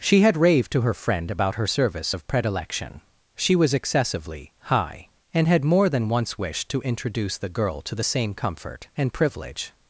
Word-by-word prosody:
She 200 -1 +7
had 220 -1 +6
raved 160 -5 +4
to 135 - +2
her 120 -1 +1
friend 85 -7 -2
about 95 -2 -1
her 110 -1 -2
service 95 - 0
of - - -5
predilection; 105 -9 -3 0.3
she 185 - +3
was 160 -6 +4
excessively 80 - -2
"high," - - -1 0.2
and 165 -1 +3
had 170 -4 +4
more 185 +5 +5
than 125 -8 -1
once 115 -1 -1
wished - - -4
to 135 - -3
introduce 115 -5 -3
the 100 - -6
girl 90 - -3
to - - -7
the - - -4
same 110 -5 0
comfort 95 -5 -7
and 130 -5 -1
privilege. - - -3
120 Hz, 190 wpm, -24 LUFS, 100-155 Hz, 0.3 s, She